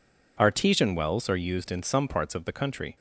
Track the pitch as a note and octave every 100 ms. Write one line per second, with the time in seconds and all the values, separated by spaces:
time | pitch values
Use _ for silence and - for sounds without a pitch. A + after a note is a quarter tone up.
0 | _ _ _ - G#2+ - G3 G3 A#2 F2
1 | D#2 G#2 - F#2 F2 F#2 - F2+ - C3+
2 | C#3 - D2+ F2+ D#2+ - C#3 - C#2+ -